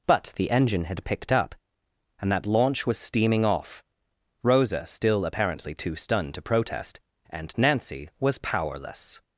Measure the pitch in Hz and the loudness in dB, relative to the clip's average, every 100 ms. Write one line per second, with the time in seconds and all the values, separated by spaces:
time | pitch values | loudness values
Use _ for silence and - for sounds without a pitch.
0 | - 135 - - 95 123 131 95 82 90 | 4 2 2 -2 2 4 4 2 0 -6
1 | - 101 - 131 67 - _ _ _ _ | -4 -6 2 2 2 -8 _ _ _ _
2 | _ _ 98 95 101 110 131 139 - 113 | _ _ 0 0 2 2 4 2 -2 -2
3 | - 113 110 113 110 85 - - _ _ | -2 0 2 4 4 2 -2 -18 _ _
4 | _ _ _ _ 120 131 127 80 80 - | _ _ _ _ 4 4 4 -2 -6 0
5 | 110 104 85 - 98 73 73 80 85 78 | 2 2 0 0 -2 -2 -8 -6 -4 -4
6 | - 110 76 - - 113 113 60 - - | -2 -2 -2 -8 -2 0 0 -6 -8 -10
7 | _ _ _ 82 80 - 131 135 - 71 | _ _ _ -10 -6 2 2 2 -2 -8
8 | 71 _ 135 135 - 98 78 69 67 - | -12 _ 0 0 -4 -2 -2 -6 -10 -8
9 | - - _ | -8 -8 _